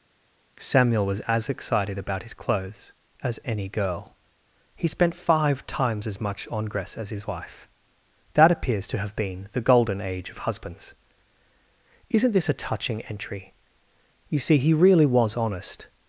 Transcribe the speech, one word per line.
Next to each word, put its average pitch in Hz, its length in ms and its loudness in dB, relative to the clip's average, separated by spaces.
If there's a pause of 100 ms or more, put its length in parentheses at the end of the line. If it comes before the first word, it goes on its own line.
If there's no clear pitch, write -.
(580)
Samuel 120 460 2
was 98 160 -2
as 113 280 -2
excited 101 500 -2
about 95 240 -6
his - 100 -14
clothes 98 600 -4 (300)
as 120 200 -4
any 107 240 -4
girl; 92 480 -4 (640)
he - 100 -2
spent 170 280 2
five 151 520 0
times 113 400 -2
as 101 140 -6
much 101 260 -4
on 110 200 -4
dress 101 300 -6
as 107 120 -8
his 104 180 -8
wife - 420 -10 (640)
that 160 160 8
appears 113 380 -2
to 107 100 -4
have 101 180 -6
been 95 340 -4
the 127 100 -2
Golden 110 400 4
Age 92 300 -6
of - 80 -16
husbands. - 560 -8 (1120)
Isn't 226 220 2
this 196 180 2
a 135 120 -2
touching 110 420 -4
entry? - 500 -10 (760)
You 147 100 0
see 147 200 4
he 151 140 4
really 165 340 6
was 120 280 2
honest. 107 540 -6 (200)